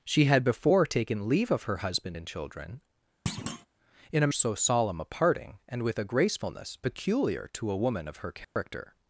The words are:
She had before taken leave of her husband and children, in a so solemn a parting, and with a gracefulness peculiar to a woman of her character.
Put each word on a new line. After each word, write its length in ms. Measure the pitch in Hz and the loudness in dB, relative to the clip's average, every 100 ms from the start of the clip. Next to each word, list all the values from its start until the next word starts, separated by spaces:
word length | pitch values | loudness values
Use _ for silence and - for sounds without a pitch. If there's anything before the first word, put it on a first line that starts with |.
She 220 | - - | 2 4
had 180 | 139 139 | 6 6
before 440 | 127 113 151 190 160 | 4 2 4 4 4
taken 420 | 123 113 107 104 | 0 -2 -2 0
leave 220 | 160 240 | 0 2
of 120 | 139 | 0
her 140 | - 95 | 0 -4
husband 400 | 98 87 92 82 | -2 -4 -6 -10
and 100 | 85 | -8
children, 540 | 87 73 - - 127 _ _ _ _ - - - - _ _ _ _ - | -8 -8 -10 -12 -14 _ _ _ _ -8 -8 -10 -10 _ _ _ _ -4
in 120 | 151 | 0
a 100 | 147 | 2
so 240 | - 117 | 2 -2
solemn 440 | 104 - 120 110 82 | 0 2 4 2 -2
a 60 | |
parting, 540 | 76 - 170 143 117 107 - | -8 2 2 2 -4 -18 -10
and 140 | 123 | -2
with 160 | 117 113 | -2 -2
a 60 | |
gracefulness 720 | 104 120 202 - 95 - - - | 0 2 2 0 -6 -6 -12 -6
peculiar 720 | 127 - - 240 175 73 - | -6 -4 -2 0 0 -2 -6
to 180 | - 110 | -6 -4
a 60 | 98 | 0
woman 320 | 123 101 78 | 0 -2 -6
of 80 | - | -8
her 160 | 92 | -10
character. 600 | - - 110 - - - _ | -12 -6 -6 -4 -10 -12 _